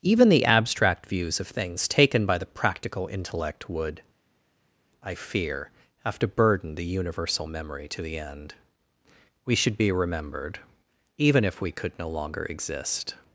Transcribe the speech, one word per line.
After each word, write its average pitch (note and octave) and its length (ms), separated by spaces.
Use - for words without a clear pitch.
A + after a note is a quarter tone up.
Even A3+ 260
the C#3 160
abstract A2+ 600
views F2 340
of F#2 80
things - 400
taken C3 380
by F#2 140
the F2+ 60
practical - 600
intellect E2+ 640
would, D#2+ 320
I F#2+ 100
fear, D2 560
have - 160
to A2+ 60
burden G2 480
the E2+ 100
universal F2 600
memory D2+ 460
to - 120
the D#2+ 160
end. D2 360
We B2 100
should A2 200
be G#2 160
remembered, D#2+ 680
even C#3 300
if - 160
we F2 100
could - 260
no E2 120
longer D2+ 340
exist. - 720